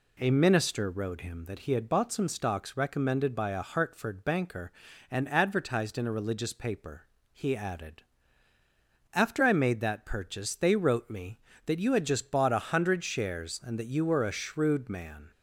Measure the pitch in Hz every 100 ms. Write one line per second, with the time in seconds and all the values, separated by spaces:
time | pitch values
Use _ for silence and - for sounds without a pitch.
0 | _ - 127 135 170 180 - - 101 92
1 | 95 85 87 85 85 98 - 120 110 170
2 | 233 - 180 - 123 98 - - 143 147
3 | 135 131 139 117 104 95 92 165 165 -
4 | 113 95 147 175 180 92 87 - - -
5 | - 127 139 147 196 196 - 117 110 -
6 | 120 110 104 110 117 - 120 98 - 73
7 | _ _ _ - 139 120 101 85 80 78
8 | _ _ _ _ _ _ _ _ _ _
9 | _ 175 220 - 262 180 127 113 110 104
10 | - 110 92 104 104 - 170 208 160 120
11 | - 113 92 113 _ - - 160 214 254
12 | 143 135 - 139 135 113 - 165 175 185
13 | - - 101 87 82 - 120 113 113 139
14 | 160 160 107 - - - 151 143 120 95
15 | 82 76 76 _